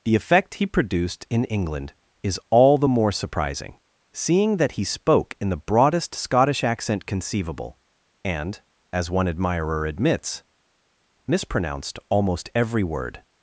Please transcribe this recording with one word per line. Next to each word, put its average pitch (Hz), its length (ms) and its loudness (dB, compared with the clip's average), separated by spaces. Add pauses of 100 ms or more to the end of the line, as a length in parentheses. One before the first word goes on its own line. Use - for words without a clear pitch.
The 110 120 4
effect 175 400 2
he 202 100 -2
produced 90 640 -2
in 120 140 0
England 78 500 -4 (300)
is 98 160 -2 (100)
all 131 280 8
the 139 100 2
more 113 260 2
surprising 73 640 -4 (360)
seeing 208 440 2
that 160 160 0
he 104 120 -4
spoke - 560 0
in 101 100 -2
the 85 120 -2
broadest 143 540 2
Scottish 135 480 0
accent 113 420 -2
conceivable, 82 720 -6 (460)
and, 87 360 -6 (320)
as 90 160 -2
one 92 200 2
admirer 80 580 -2
admits, 95 560 -2 (840)
mispronounced 85 720 -4 (120)
almost 98 460 0
every 117 260 0
word. 71 420 -6 (200)